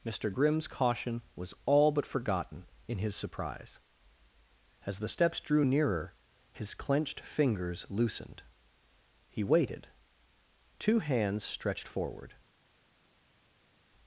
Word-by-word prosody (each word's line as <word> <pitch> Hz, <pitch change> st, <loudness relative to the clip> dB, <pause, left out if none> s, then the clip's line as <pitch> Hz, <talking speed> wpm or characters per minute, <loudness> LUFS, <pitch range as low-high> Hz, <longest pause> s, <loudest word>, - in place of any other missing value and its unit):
Mister 110 Hz, -2 st, -3 dB
Grimm's 150 Hz, +8 st, +2 dB
caution 120 Hz, -2 st, 0 dB
was 90 Hz, +1 st, -7 dB
all 145 Hz, +2 st, +7 dB
but 145 Hz, -1 st, 0 dB
forgotten 110 Hz, -9 st, -3 dB, 0.2 s
in 120 Hz, -4 st, -4 dB
his 105 Hz, 0 st, -1 dB
surprise. -, -, -5 dB, 1.1 s
As 100 Hz, 0 st, -3 dB
the 105 Hz, +1 st, -3 dB
steps 170 Hz, +5 st, +2 dB
drew 150 Hz, -1 st, +3 dB
nearer 135 Hz, -, +2 dB, 0.4 s
his 105 Hz, -, -4 dB
clenched 140 Hz, +1 st, -1 dB
fingers 90 Hz, -, -1 dB
loosened; 115 Hz, +3 st, -1 dB, 0.8 s
he -, -, -4 dB
waited. -, -, +2 dB, 0.9 s
Two 220 Hz, +2 st, +4 dB
hands 110 Hz, -, 0 dB
stretched -, -, -3 dB
forward -, -, -6 dB
120 Hz, 105 wpm, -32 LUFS, 105-150 Hz, 1.1 s, all